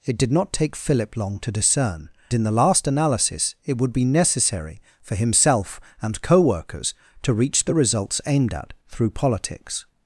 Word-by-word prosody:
It 130 -5 -4
did 130 +1 0
not 175 +6 +1
take 155 -2 -2
Philip 120 -9 -2
long 100 -3 -6
to 115 - -7
discern 100 - +1 0.2
in 115 -2 +1
the 110 - -1
last 175 +13 +4
analysis 145 -3 +1
it 135 -4 -4
would 130 -2 0
be 125 +1 0
necessary 130 - +1 0.2
for - - -7
himself 115 - +3 0.2
and 110 0 -6
co 175 +3 +5
workers 85 - -1 0.3
to - - +1
reach 125 +6 +2
the - - -1
results 110 -9 +1
aimed 140 -8 0
at - - -11
through 115 -2 -2
politics. 125 -6 -4
120 Hz, 175 wpm, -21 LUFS, 110-145 Hz, 0.3 s, co